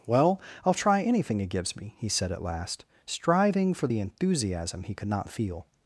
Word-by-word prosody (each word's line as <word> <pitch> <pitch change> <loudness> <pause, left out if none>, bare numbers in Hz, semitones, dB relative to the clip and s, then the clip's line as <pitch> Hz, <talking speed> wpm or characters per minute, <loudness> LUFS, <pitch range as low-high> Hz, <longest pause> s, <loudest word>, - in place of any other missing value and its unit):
"Well, 155 +11 +5 0.2
I'll 185 - +6
try 200 +2 +4
anything 180 - +1
he 100 - -2
gives 90 0 -3
me," 105 +3 -13
he 110 - -5
said 95 -2 +1
at - - -6
last, 85 +1 -6 0.2
striving 190 +1 +3
for 150 -3 -1
the 115 -5 0
enthusiasm 100 - -1
he 105 - -8
could 105 +1 -7
not 100 -2 -3
feel. 90 -7 -5
110 Hz, 195 wpm, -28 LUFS, -, 0.2 s, I'll